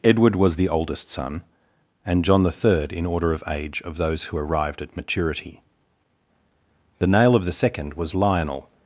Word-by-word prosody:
Edward 115 -1 +6
was 95 -3 +3
the 95 +2 +1
oldest 80 0 -1
son, 75 +6 -4 0.6
and 90 -1 0
John 95 0 +5
the 90 -2 +2
third 85 -6 +1
in 85 -2 -5
order 85 -1 0
of 80 - -7
age 75 -1 -5
of 85 -2 -11
those 80 -2 -2
who - - -6
arrived 75 -1 -3
at - - -12
maturity. 80 -4 -4 1.4
The 90 - 0
nail 115 +6 +6
of 95 - +2
the 90 - -2
second 75 -3 -2
was 85 0 -5
Lionel. 85 -8 -1
85 Hz, 175 wpm, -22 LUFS, 80-95 Hz, 1.4 s, Edward